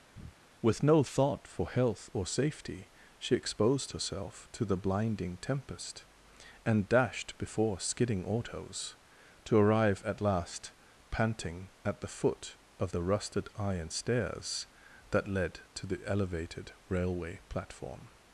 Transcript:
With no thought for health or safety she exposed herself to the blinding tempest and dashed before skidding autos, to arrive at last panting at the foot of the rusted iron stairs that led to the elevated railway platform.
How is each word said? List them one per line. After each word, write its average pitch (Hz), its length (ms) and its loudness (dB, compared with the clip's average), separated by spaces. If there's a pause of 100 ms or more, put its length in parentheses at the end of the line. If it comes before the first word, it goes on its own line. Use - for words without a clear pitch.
(600)
With 110 220 4
no 147 200 8
thought 135 440 0
for - 220 -4
health 123 420 0
or 95 140 -2
safety - 680 -4 (260)
she - 160 0
exposed - 600 2
herself - 580 -8
to - 140 -2
the 98 100 2
blinding 95 640 0
tempest - 640 -6 (640)
and 110 240 4
dashed - 480 2
before 107 420 -2
skidding 110 460 -2
autos, 95 720 -6 (480)
to 117 100 4
arrive 107 480 6
at 101 160 -4
last 98 540 -2 (380)
panting 95 580 -2 (160)
at 101 160 -2
the - 80 -6
foot - 480 -2 (200)
of 95 160 -2
the 87 120 -2
rusted 98 520 0
iron 92 360 -4
stairs - 760 -4 (440)
that 98 160 2
led 92 320 0 (160)
to - 120 -10
the 92 200 -2
elevated 92 640 -2 (160)
railway 90 640 -2
platform. - 640 -8 (220)